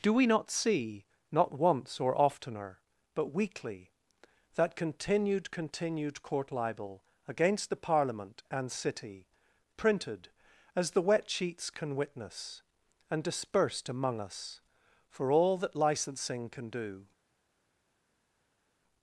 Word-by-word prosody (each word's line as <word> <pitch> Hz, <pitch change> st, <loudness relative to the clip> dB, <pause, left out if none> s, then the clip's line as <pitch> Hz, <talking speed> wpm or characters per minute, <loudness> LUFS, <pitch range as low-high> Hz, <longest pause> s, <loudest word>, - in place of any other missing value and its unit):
Do 210 Hz, -, +5 dB
we 260 Hz, +2 st, +7 dB
not 220 Hz, -2 st, +4 dB
see, 110 Hz, -, +1 dB, 0.3 s
not 175 Hz, +3 st, +4 dB
once 155 Hz, -2 st, +2 dB
or 130 Hz, 0 st, +1 dB
oftener, 110 Hz, -9 st, +1 dB, 0.3 s
but -, -, -2 dB
weekly, 180 Hz, -, -4 dB, 0.6 s
that 165 Hz, 0 st, +3 dB
continued 195 Hz, +4 st, 0 dB
continued 155 Hz, -3 st, -4 dB
court 140 Hz, -2 st, -3 dB
libel 105 Hz, -6 st, -4 dB, 0.3 s
against 185 Hz, +5 st, +2 dB
the -, -, -2 dB
Parliament 120 Hz, -, 0 dB
and 135 Hz, -2 st, -4 dB
City, 95 Hz, -6 st, -5 dB, 0.5 s
printed, 180 Hz, -, +1 dB, 0.5 s
as 180 Hz, -4 st, +1 dB
the 195 Hz, -, +4 dB
wet 210 Hz, +3 st, +4 dB
sheets 175 Hz, -2 st, -2 dB
can 145 Hz, -5 st, -6 dB
witness, 140 Hz, -, -6 dB, 0.5 s
and -, -, -1 dB
dispersed -, -, +1 dB
among 130 Hz, -3 st, -2 dB
us, 100 Hz, -4 st, -9 dB, 0.5 s
for 135 Hz, +1 st, -1 dB
all 180 Hz, +4 st, +6 dB
that 195 Hz, -3 st, -3 dB
licensing 140 Hz, -5 st, 0 dB
can 115 Hz, -3 st, -11 dB
do? 100 Hz, -4 st, -8 dB
145 Hz, 115 wpm, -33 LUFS, 115-175 Hz, 0.6 s, we